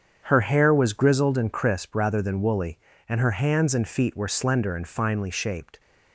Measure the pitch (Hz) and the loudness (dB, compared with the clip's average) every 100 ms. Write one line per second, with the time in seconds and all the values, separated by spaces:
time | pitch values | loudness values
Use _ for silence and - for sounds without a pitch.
0 | _ _ - 135 101 143 151 147 120 104 | _ _ 2 2 4 4 4 4 2 2
1 | 139 135 139 131 113 - 123 92 - 107 | 2 4 0 0 -2 -2 -2 -2 -4 -2
2 | 107 107 101 98 107 104 85 80 _ _ | 0 0 -2 -2 -2 -2 -4 -8 _ _
3 | - 113 123 98 143 156 156 127 107 - | -6 -2 0 0 0 2 2 0 -2 0
4 | 123 - 101 - 127 131 104 85 82 - | -2 -2 -6 -2 0 0 0 -4 -6 -4
5 | 110 107 98 - 113 87 78 - _ _ | -2 -2 -4 -6 -6 -6 -12 -20 _ _
6 | _ | _